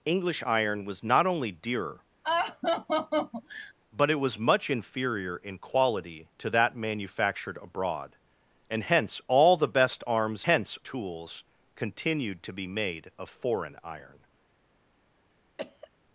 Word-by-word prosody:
English 175 Hz, 0 st, 0 dB
iron 105 Hz, -2 st, +1 dB
was 100 Hz, 0 st, -9 dB
not 120 Hz, +10 st, +5 dB
only 155 Hz, -, -1 dB
dearer, 105 Hz, +8 st, -5 dB, 1.9 s
but 145 Hz, 0 st, +3 dB
it 155 Hz, -2 st, +2 dB
was 130 Hz, -6 st, -1 dB
much 150 Hz, -, +3 dB
inferior 115 Hz, -6 st, -3 dB
in 95 Hz, -2 st, -12 dB
quality 85 Hz, -13 st, 0 dB
to -, -, -4 dB
that 115 Hz, +2 st, +4 dB
manufactured 105 Hz, -4 st, -3 dB
abroad; -, -, -6 dB, 0.5 s
and 110 Hz, 0 st, -2 dB
hence 170 Hz, -1 st, +3 dB
all 155 Hz, +8 st, +8 dB
the -, -, +2 dB
best 130 Hz, -2 st, +3 dB
arms 110 Hz, -1 st, 0 dB
hence 170 Hz, -1 st, +3 dB
tools 85 Hz, -9 st, -9 dB, 0.3 s
continued 110 Hz, -, -3 dB
to -, -, -8 dB
be 95 Hz, 0 st, -7 dB
made 95 Hz, -5 st, -4 dB
of -, -, -11 dB
foreign -, -, -4 dB
iron. -, -, -15 dB
115 Hz, 120 wpm, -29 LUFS, 100-135 Hz, 1.9 s, all